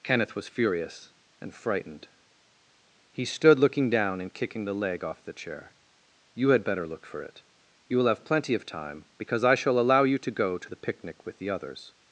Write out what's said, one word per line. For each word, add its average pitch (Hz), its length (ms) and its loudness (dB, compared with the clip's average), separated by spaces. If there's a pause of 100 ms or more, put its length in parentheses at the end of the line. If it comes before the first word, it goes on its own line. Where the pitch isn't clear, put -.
Kenneth 120 320 0
was 104 120 -6
furious 87 640 -4 (280)
and 95 140 -14
frightened. 87 540 -6 (1040)
He 127 140 -6
stood 156 340 6
looking 135 300 4
down 101 320 2
and - 120 -8
kicking 110 320 -6
the 101 80 -2
leg 95 300 -2
off 82 200 -8
the - 100 -10
chair. - 400 -12 (600)
'You 131 160 0
had 123 140 4
better 92 240 -2
look 80 180 -10
for - 160 -10
it. - 220 -16 (440)
You 123 100 0
will 123 100 4
have 110 180 0
plenty 143 300 0
of 104 100 -2
time, 76 400 -12 (140)
because 113 260 -2
I 127 120 6
shall 127 220 0
allow 131 260 4
you 135 140 2
to - 120 -4
go 95 280 -2
to - 120 -12
the - 80 -12
picnic - 500 -10
with 87 120 -10
the 95 120 -6
others. 73 440 -10 (180)